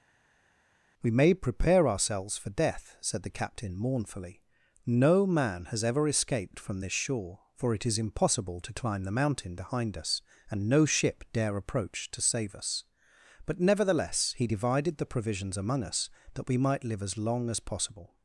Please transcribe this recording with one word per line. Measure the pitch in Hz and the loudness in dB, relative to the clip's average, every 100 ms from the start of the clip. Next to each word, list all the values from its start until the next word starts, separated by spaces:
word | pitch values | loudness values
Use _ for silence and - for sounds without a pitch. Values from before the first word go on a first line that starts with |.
| _ _ _ _ _ _ _ _ _ _ | _ _ _ _ _ _ _ _ _ _
"'We | 120 | 2
may | 117 156 | 6 6
prepare | 190 131 - 160 185 143 | 6 0 2 6 6 6
ourselves | 98 - 104 101 - | 2 0 -2 -4 -8
for | - | -6
death,' | 101 156 - - - | 0 0 0 -14 -8
said | - 107 | -6 -4
the | 98 | -6
captain | - 110 - 104 90 | -6 -6 -6 -8 -4
mournfully. | 123 131 104 101 90 - _ _ _ _ - | -2 -2 -4 -8 -12 -16 _ _ _ _ 0
'No | 120 139 185 196 | 6 8 6 4
man | 165 120 90 87 | 2 2 -2 -6
has | 113 | -2
ever | 113 131 151 | 0 2 2
escaped | 139 - 127 92 - | 0 0 -2 -4 -10
from | - 98 | -6 -6
this | 92 | -4
shore, | - - 131 90 92 _ | -4 -2 -4 -4 -12 _
for | - 123 | -4 0
it | 107 120 | 0 0
is | 107 | 0
impossible | 110 - 185 - 92 87 | -2 0 2 2 -2 -8
to | - | -10
climb | 104 120 101 | -6 -4 -2
the | 95 | -2
mountain | 110 147 135 95 | 0 0 0 -6
behind | 87 92 123 113 95 | -10 -6 -4 -4 -6
us, | - - _ _ - | -4 -4 _ _ -8
and | 101 101 | -2 4
no | 143 | 6
ship | 151 - 156 - - | 6 4 0 -2 -4
dare | 117 110 101 | 0 0 -2
approach | - 131 92 - - | -4 -4 -4 -8 -12
to | - | -2
save | - 120 107 | 0 0 -4
us.' | - - - - _ _ _ - - | -6 -8 -8 -10 _ _ _ -20 -12
"But | - 156 | -8 2
nevertheless | 180 202 196 165 87 - - - | 2 4 4 2 0 -2 -2 -2
he | |
divided | 117 107 123 135 147 151 | -2 0 0 0 0 -4
the | 143 | -4
provisions | 127 110 95 98 92 | -2 -2 -4 -4 -4
among | 98 139 | -2 -2
us, | 90 - - - - | -2 -6 -6 -12 -14
that | - 135 | -10 -2
we | 127 | 2
might | 135 139 | 2 0
live | 120 104 | -2 -4
as | 101 110 | -4 -4
long | 107 120 120 | -2 0 -2
as | 107 | -4
possible. | - 101 - 104 87 _ | -6 -6 -6 -8 -20 _